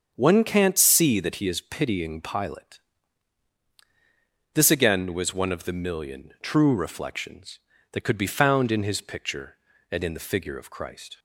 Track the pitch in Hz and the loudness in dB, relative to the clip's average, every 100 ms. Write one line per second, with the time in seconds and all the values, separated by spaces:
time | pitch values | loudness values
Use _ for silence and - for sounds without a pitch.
0 | _ - 135 208 220 208 190 - - - | _ 2 4 4 4 2 2 4 4 6
1 | 165 104 85 - 98 87 _ - 143 95 | 4 2 -2 -4 -4 -4 _ -4 -2 -2
2 | 80 80 - 101 95 67 _ - _ _ | -4 -8 -8 -6 -6 -10 _ -20 _ _
3 | _ _ _ _ _ _ _ _ _ _ | _ _ _ _ _ _ _ _ _ _
4 | _ _ _ _ _ 156 151 147 120 95 | _ _ _ _ _ 2 4 6 6 4
5 | 92 87 90 95 92 87 - 90 90 80 | 0 -4 -4 -2 -2 -2 -6 -6 -6 -6
6 | 71 67 - _ - 156 147 113 78 - | -8 -12 -16 _ -2 4 4 2 -2 -6
7 | 69 - - - - - _ _ _ - | -10 -10 -12 -16 -20 -20 _ _ _ -6
8 | - 104 95 - 143 135 120 110 101 98 | -4 -2 -2 2 2 4 2 -2 -2 -6
9 | - - - 71 67 _ _ _ _ 87 | -8 -12 -10 -10 -14 _ _ _ _ -6
10 | 87 78 - 101 82 65 - - 69 - | -4 -6 -4 -4 -4 -12 -14 -12 -12 -12
11 | - - | -20 -20